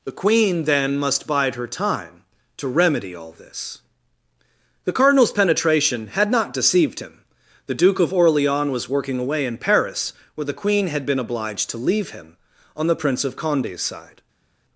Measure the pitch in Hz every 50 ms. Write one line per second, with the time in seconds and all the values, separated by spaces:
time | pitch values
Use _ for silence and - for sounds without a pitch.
0 | _ 139 - - - 202 226 226 220 196 175 170 151 147 147 143 139 135 139 143
1 | 143 139 127 - - - 151 143 139 131 123 123 123 117 - - 196 208 160 107
2 | 87 78 76 - _ _ _ _ _ _ _ - 143 131 123 156 180 175 147 120
3 | 101 92 87 85 82 82 - - 95 - - - - - - - _ _ _ _
4 | _ _ _ _ _ _ _ _ _ _ _ _ _ _ _ _ _ 180 175 -
5 | 262 277 277 277 247 - - 208 196 180 156 - - 165 156 151 - - 127 113
6 | 110 98 - 190 208 202 233 233 202 143 120 131 120 - - 180 160 123 - -
7 | 104 82 - _ _ _ _ _ _ _ _ _ _ - 127 120 165 196 190 196
8 | 175 139 180 180 175 165 151 151 139 139 139 147 147 143 131 123 - - 135 143
9 | 131 135 131 123 127 131 151 151 139 123 117 117 - 196 208 180 120 98 92 -
10 | - - - - - _ _ - 147 131 139 - - 208 208 202 196 170 147 147
11 | 139 127 139 131 120 107 120 113 110 107 107 92 - - - 117 120 160 208 214
12 | 190 - - 95 80 80 80 _ _ _ _ _ _ _ _ - 160 165 165 160
13 | - 143 127 127 - 135 120 - 151 160 147 139 120 104 90 85 - - 101 82
14 | 82 - _ - _ _ _ _ _ _ _ _ _ _ _